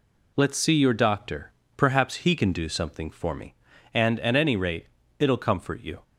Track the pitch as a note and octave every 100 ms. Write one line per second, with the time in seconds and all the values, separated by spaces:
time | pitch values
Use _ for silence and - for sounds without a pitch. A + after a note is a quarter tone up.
0 | _ _ _ - C#3 - - D#3 C3 A2+
1 | A2+ G#2 - D2 - _ _ - C#3 C3+
2 | B2+ - F3+ F3 G2+ E2+ D#2+ - E2 -
3 | D#2+ - E2+ C#2 G#1+ _ _ - _ A#2
4 | A2+ A#2 A#2 C3 D#3+ G#2+ F2+ E2 - _
5 | _ _ C#3 A#2+ - F#2 - - D#2 -
6 | _